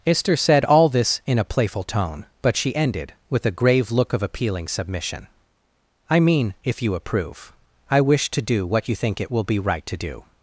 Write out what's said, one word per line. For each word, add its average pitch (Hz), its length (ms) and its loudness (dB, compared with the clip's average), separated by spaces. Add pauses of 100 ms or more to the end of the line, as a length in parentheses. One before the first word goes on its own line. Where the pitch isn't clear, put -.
Esther 170 300 2
said 143 300 4
all 160 240 6
this 123 380 0
in 127 100 2
a 110 60 2
playful 104 400 -2
tone, 92 420 -4 (160)
but 120 160 2
she - 180 -2
ended, 98 380 -2 (160)
with 127 160 -2
a 113 60 2
grave 123 400 2
look 120 220 2
of 104 100 -2
appealing 95 440 -4
submission - 600 -8 (840)
"I 165 100 4
mean 160 440 2
if - 180 -2
you 107 140 0
approve. - 580 -6 (360)
I 139 120 4
wish 139 300 2
to 143 100 -2
do 107 240 0
what 104 240 -2
you 113 60 0
think 104 260 -2
it 104 100 -6
will 117 140 -2
be 104 160 0
right 92 260 -2
to - 120 -8
do." 71 280 -8 (180)